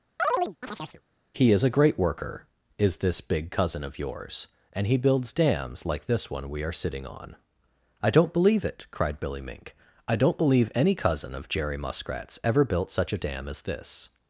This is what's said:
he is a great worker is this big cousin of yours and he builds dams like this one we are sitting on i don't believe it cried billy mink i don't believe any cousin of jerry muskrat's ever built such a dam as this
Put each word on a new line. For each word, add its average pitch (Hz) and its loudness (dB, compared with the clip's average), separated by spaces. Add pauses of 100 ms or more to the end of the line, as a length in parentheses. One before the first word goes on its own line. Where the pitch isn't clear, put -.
(1400)
he 123 8
is 101 6
a 120 2
great 147 6
worker - -2 (320)
is 101 4
this 92 2
big 82 -2
cousin 85 0
of 69 -10
yours - -8 (240)
and 101 -2
he 127 2
builds 131 0
dams 78 0
like 78 -2
this - -2
one 69 -8
we 76 -6
are 82 -4
sitting 69 -6
on - -14 (680)
i 107 2
don't 170 4
believe 196 2
it - -8
cried 73 -4
billy 69 -6
mink - -14 (320)
i 113 2
don't 117 2
believe 131 2
any 180 2
cousin 76 -2
of - -10
jerry 73 -2
muskrat's - -8
ever 120 2
built 95 -2
such - -2
a 104 -4
dam 69 -6
as - -6
this - -8 (220)